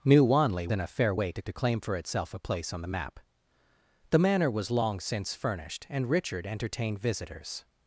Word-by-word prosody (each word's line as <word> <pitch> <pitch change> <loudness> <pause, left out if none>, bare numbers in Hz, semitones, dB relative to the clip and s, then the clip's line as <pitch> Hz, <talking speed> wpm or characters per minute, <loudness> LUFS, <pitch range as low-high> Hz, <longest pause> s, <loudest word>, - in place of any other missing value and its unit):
New 140 +1 +10
Wanley 125 - +4
in 105 -4 +1
a 85 - -3
fair 105 +1 +1
way 95 -3 -1
to - - -8
to - - -8
claim 120 -2 0
for 100 -3 -3
itself 85 - -4
a - - -8
place - - -4
on 90 - -6
the 85 - -8
map. 95 -7 -5 0.9
The 160 - +7
Manor 185 -5 +5
was 110 0 -3
long 110 -5 +1
since 105 -3 -3
furnished, - - -5
and 130 -3 -2
Richard 135 - 0
entertained 110 0 -4
visitors. 110 -2 -5
110 Hz, 200 wpm, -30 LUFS, 95-130 Hz, 0.9 s, New